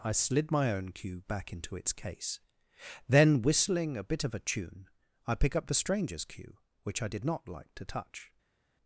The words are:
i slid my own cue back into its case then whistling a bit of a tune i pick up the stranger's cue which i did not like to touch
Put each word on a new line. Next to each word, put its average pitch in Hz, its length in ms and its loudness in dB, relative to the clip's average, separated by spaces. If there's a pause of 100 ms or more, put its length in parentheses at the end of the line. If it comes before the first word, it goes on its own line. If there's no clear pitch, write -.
i 110 80 -2
slid 143 400 2
my 139 200 4
own 95 220 -2
cue 90 300 -8
back 98 300 -6
into 90 240 -8
its - 160 -4
case - 480 -8 (680)
then 143 340 8
whistling 156 540 2
a 98 80 -4
bit - 200 -2
of 127 100 -2
a 98 60 -4
tune - 480 -6 (380)
i 120 80 0
pick 139 200 4
up 160 120 0
the 147 80 -2
stranger's 175 500 -2
cue - 340 -16 (240)
which - 200 -4
i 110 60 -2
did 101 180 -6
not 160 240 -4
like 82 260 -12
to - 100 -12
touch - 480 -10 (540)